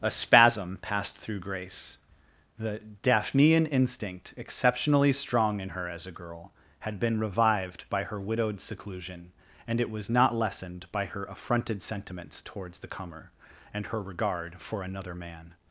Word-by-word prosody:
A - - +2
spasm 105 -6 +7
passed 100 -1 -3
through 105 -3 -7
Grace. 95 0 -4 0.6
The 110 -1 -4 0.2
Daphnean 150 +5 +5
instinct, 115 -8 0
exceptionally 140 +3 +3
strong 115 -6 +1
in 95 0 -7
her 90 -1 -5
as 85 +1 -8
a - - -9
girl, 85 -1 -14 0.3
had 105 -2 -7
been 115 -2 +1
revived 105 -4 +1
by - - -1
her 105 - -7
widowed 110 0 -2
seclusion; 90 -3 -8 0.4
and 115 0 -1
it 120 -2 -1
was 110 -1 -6
not 125 +1 +5
lessened 95 -5 -4
by 100 -1 -1
her 100 +1 -7
affronted 115 -4 -2
sentiments 95 -5 -5
towards 90 -2 -9
the - - -12
comer, 85 -5 -11 0.4
and 105 0 -4
her 110 -2 -4
regard 85 -3 -4
for 105 +2 -7
another 95 -1 -8
man. 85 -1 -13
100 Hz, 155 wpm, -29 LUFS, 90-115 Hz, 0.6 s, spasm